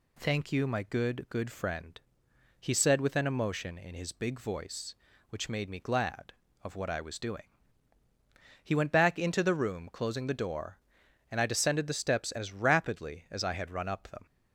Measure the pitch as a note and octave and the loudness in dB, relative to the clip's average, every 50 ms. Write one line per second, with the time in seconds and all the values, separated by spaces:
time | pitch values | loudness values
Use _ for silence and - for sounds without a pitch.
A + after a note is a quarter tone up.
0 | _ _ _ - - D3+ D3 D3 D3 - D3 C3+ C#3 C3+ A#2+ G#2 G2+ - - A#2+ | _ _ _ -4 0 0 0 0 0 0 0 0 2 2 0 -4 -4 -2 0 0
1 | A#2+ A#2+ A#2+ B2+ - _ - A#2 A2+ A#2+ - - - F#2+ E2+ D#2+ E2 E2+ - - | 0 0 -2 -4 -8 _ -4 -2 -2 -4 -4 -4 -4 -2 -2 -4 -8 -12 -18 -20
2 | _ _ _ _ _ _ _ _ _ _ _ _ - - B2 - - D3+ C#3 C3+ | _ _ _ _ _ _ _ _ _ _ _ _ -4 0 2 4 6 6 6 6
3 | C3+ C#3 - C#3+ C#3 C#3 C3+ B2+ A2+ G#2 F#2+ - - F2+ E2+ F2+ G2 F2 F2+ F2 | 4 2 2 2 0 2 0 0 0 0 -2 -4 -6 -8 -10 -10 -10 -10 -8 -8
4 | F2+ F2 - _ A2 A#2 C3 B2 - A2+ F#2+ D2+ - - - - - - - _ | -8 -8 -6 _ -4 -4 -4 -4 -4 -4 -4 -4 -6 -8 -10 -10 -10 -12 -14 _
5 | _ _ - - _ _ - G#2+ - - A2+ G#2+ G#2 F#2 F#2+ F2+ _ - A#2+ B2+ | _ _ -20 -20 _ _ -8 -8 -6 -4 -2 -4 -4 -4 -6 -8 _ 0 2 2
6 | A#2 E2+ - - - - - _ _ _ _ _ - G2 - F#2+ F#2+ F2 E2+ D#2 | 2 0 -4 -8 -16 -20 -20 _ _ _ _ _ -12 -10 -6 -4 -4 -2 -2 -4
7 | D#2+ D#2+ D#2 - - A#2 G#2 - - _ _ _ _ _ _ _ _ _ _ _ | -4 -6 -8 -6 -4 -4 -6 -6 -10 _ _ _ _ _ _ _ _ _ _ _
8 | _ _ _ _ _ _ _ - - - - - _ - D#3 D3+ D3+ D3 - D#3+ | _ _ _ _ _ _ _ -20 -20 -20 -20 -20 _ 0 2 2 2 6 6 6
9 | E3 F3 E3+ - E3+ E3+ E3+ F#3 F3 F#3 F3+ D#3 B2+ G#2 F#2 E2+ E2+ E2+ - - | 6 6 4 2 -2 2 2 4 4 4 4 4 2 0 0 -4 -8 -12 -4 -2
10 | A#2 A2+ A2+ C3 B2+ C3 C#3 B2 A2+ F#2 D#2 D2+ - - - _ _ _ _ _ | -2 -2 0 -2 -2 -2 -2 -2 -2 -2 -2 -4 -4 -6 -12 _ _ _ _ _
11 | _ _ _ _ _ _ A2+ A#2 A#2 A#2 A#2+ - - D3+ D3 D#3 D3 D3 D3 - | _ _ _ _ _ _ 0 0 2 2 2 2 2 2 2 2 0 -2 -4 -2
12 | - - B2+ A#2 - - - A#2 G#2+ G2 G2 G2 A2 C3 D3+ E3 - - A2 - | 2 2 2 2 2 -4 -6 -6 -6 -6 -4 2 6 6 6 6 4 0 -4 -4
13 | E2+ D2+ D2 - - _ - G2 G2+ F#2 F2 F#2 F#2 E2+ F2+ F2+ F2+ F#2+ G2 - | -6 -8 -8 -10 -12 _ -6 -2 -2 -2 -2 -2 -4 -4 -4 -4 -2 -2 -4 -6
14 | _ - - - - _ _ _ _ _ | _ -14 -14 -14 -16 _ _ _ _ _